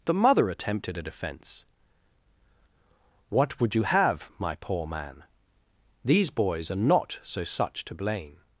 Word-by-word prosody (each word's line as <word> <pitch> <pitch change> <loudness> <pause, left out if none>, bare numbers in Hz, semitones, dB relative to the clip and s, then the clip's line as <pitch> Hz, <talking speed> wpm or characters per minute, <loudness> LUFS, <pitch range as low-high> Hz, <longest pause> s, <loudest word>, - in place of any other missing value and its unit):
The 165 - +3
mother 245 +9 +6
attempted 105 -4 -4
a 85 - -6
defence." 80 - -9 1.6
What 135 -2 +1
would 115 -3 +2
you 110 - +4
have, 95 - +3
my - - -3
poor 85 -4 -4
man? 75 -4 -9 0.8
These 165 - +4
boys 80 -4 0
are 95 - -3
not 100 - +3
so - - -2
such - - -2
to - - -10
blame. 95 -8 -5
100 Hz, 140 wpm, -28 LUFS, 80-125 Hz, 1.6 s, mother